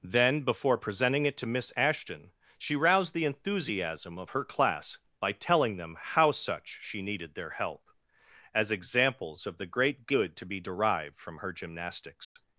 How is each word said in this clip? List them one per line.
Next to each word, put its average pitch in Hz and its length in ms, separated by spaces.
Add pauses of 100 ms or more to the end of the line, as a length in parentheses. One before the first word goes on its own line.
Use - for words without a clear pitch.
Then, 123 380
before 127 360
presenting 127 480
it 143 120
to - 80
Miss 120 320
Ashton, 120 540 (260)
she - 180
roused 175 380
the 165 120
enthusiasm 101 920
of 92 140
her 135 140
class 95 540 (220)
by 104 120
telling 131 440
them 82 240
how 156 320
such - 500
she 101 200
needed 92 320
their 82 160
help, 82 400 (640)
as 110 180
examples 101 760
of 92 120
the 98 80
great 131 400
good 117 320
to - 80
be 95 140
derived 90 560
from 80 220
her 92 140
gymnastics. 85 880 (180)